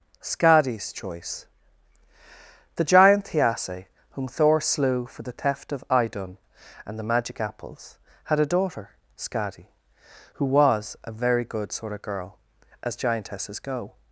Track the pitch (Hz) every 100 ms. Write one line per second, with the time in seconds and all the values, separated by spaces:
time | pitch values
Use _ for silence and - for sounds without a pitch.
0 | _ _ - - 165 156 135 110 - -
1 | 98 85 - - - _ _ _ _ _
2 | _ _ - - - - _ - 156 185
3 | 196 202 - 156 123 113 - 92 95 _
4 | _ - 131 - 151 156 - - 135 127
5 | 123 - 123 - 143 135 - 139 - 131
6 | 117 104 92 92 _ _ - - - 110
7 | 110 120 120 - 110 - - 151 - _
8 | _ _ - 151 147 175 190 120 98 _
9 | _ - - 113 104 - 92 _ _ _
10 | _ - - - 139 139 143 110 104 -
11 | - 110 123 120 120 110 104 - 107 104
12 | - 98 92 _ _ _ _ _ 120 -
13 | 123 117 104 98 - - - 127 101 _
14 | _